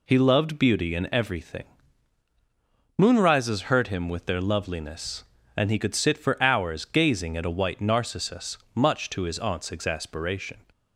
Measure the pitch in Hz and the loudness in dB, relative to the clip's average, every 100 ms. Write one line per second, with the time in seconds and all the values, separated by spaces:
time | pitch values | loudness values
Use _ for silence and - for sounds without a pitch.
0 | - 131 131 135 160 156 127 98 85 85 | 4 4 6 4 2 2 2 2 0 -2
1 | 92 127 110 85 - - - _ _ _ | 0 -2 -2 -6 -8 -14 -14 _ _ _
2 | _ _ _ _ _ _ _ _ _ - | _ _ _ _ _ _ _ _ _ 4
3 | 208 240 180 143 117 104 - 127 104 92 | 6 6 6 4 2 -4 2 2 2 -4
4 | 85 85 - 90 95 104 95 85 73 80 | -4 -4 -4 -2 0 -2 -2 -8 -8 -10
5 | - - - _ _ - 104 110 104 - | -10 -12 -16 _ _ -4 0 0 0 0
6 | 151 147 - - 131 123 87 78 - 156 | 0 0 -2 2 2 2 -2 -6 -4 0
7 | 160 98 85 82 87 85 92 - 104 117 | 2 0 -4 -4 -4 -2 -2 -2 0 0
8 | 117 92 - 87 - - _ 113 147 - | -2 -8 -10 -8 -12 -14 _ 0 0 0
9 | - - 87 80 110 85 - 82 90 78 | -6 -4 -4 -4 -6 -6 -8 -8 -6 -6
10 | - 78 85 98 - - _ _ _ | -8 -6 -6 -6 -8 -16 _ _ _